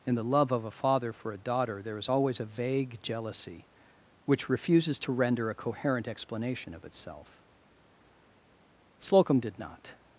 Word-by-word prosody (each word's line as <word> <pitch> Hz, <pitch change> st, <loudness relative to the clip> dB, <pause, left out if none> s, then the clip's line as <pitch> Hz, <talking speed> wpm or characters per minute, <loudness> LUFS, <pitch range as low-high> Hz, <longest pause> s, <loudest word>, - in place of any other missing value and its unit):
In 125 Hz, -, +2 dB
the 115 Hz, -, -2 dB
love 140 Hz, +3 st, +4 dB
of 120 Hz, -3 st, 0 dB
a 110 Hz, -, -8 dB
father 135 Hz, -1 st, +1 dB
for 110 Hz, -, -8 dB
a 100 Hz, -, -10 dB
daughter 120 Hz, -1 st, -2 dB
there 110 Hz, 0 st, -7 dB
is 105 Hz, +2 st, -4 dB
always 130 Hz, -1 st, +2 dB
a 120 Hz, -, -4 dB
vague 125 Hz, +2 st, -3 dB
jealousy 115 Hz, -2 st, -6 dB, 0.6 s
which 140 Hz, -3 st, +2 dB
refuses 160 Hz, +3 st, +3 dB
to 135 Hz, -, -2 dB
render 120 Hz, -3 st, +2 dB
a 110 Hz, -, -5 dB
coherent 120 Hz, +1 st, -2 dB
explanation 115 Hz, +2 st, -6 dB
of -, -, -16 dB
itself. -, -, -13 dB, 1.5 s
Slocum 180 Hz, -9 st, +6 dB
did 110 Hz, -3 st, -7 dB
not -, -, -13 dB
120 Hz, 160 wpm, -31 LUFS, 110-135 Hz, 1.5 s, Slocum